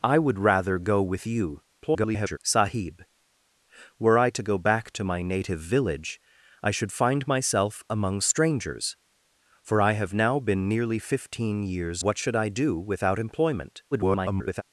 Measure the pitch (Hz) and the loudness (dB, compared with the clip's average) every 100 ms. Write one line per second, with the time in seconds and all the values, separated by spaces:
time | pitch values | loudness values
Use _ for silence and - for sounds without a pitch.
0 | 120 151 147 98 104 95 92 92 90 101 | 4 4 4 4 4 4 2 -2 2 2
1 | 95 92 113 113 87 69 _ _ - 156 | 2 -2 -2 -2 -2 -6 _ _ -2 0
2 | 107 104 101 80 - 117 101 120 85 - | 0 0 -2 -4 0 2 2 -2 -8 -10
3 | - _ _ _ _ _ _ - - _ | -20 _ _ _ _ _ _ -20 -20 _
4 | 113 113 123 - 104 101 95 110 - - | 4 6 4 0 -2 0 2 2 -2 -6
5 | 98 87 90 92 92 85 82 127 110 76 | -4 -2 -2 -2 -2 -6 0 0 0 -4
6 | 78 - _ _ _ _ 104 101 104 - | -8 -14 _ _ _ _ -2 -2 -6 0
7 | 123 139 139 131 123 107 101 - - 107 | 0 0 0 -2 0 0 0 -2 -6 -2
8 | 98 98 - - 160 139 80 60 - - | 0 0 0 2 2 0 -4 -8 -8 -10
9 | _ _ _ _ _ _ - 107 104 107 | _ _ _ _ _ _ 0 4 4 2
10 | 98 101 113 139 107 95 95 113 117 113 | -2 2 2 2 0 0 2 0 0 -2
11 | - 135 - - 113 104 101 90 85 85 | -2 -4 -4 -6 -4 -2 -2 -4 -4 -2
12 | 98 104 - 113 107 101 147 82 101 95 | -2 0 -2 -2 -2 -2 -2 -2 -4 -2
13 | 98 98 113 - 160 110 67 - _ 127 | 0 0 -4 -2 0 0 -8 -16 _ -2
14 | 95 95 92 98 - - - | 2 0 0 -2 -2 -6 -8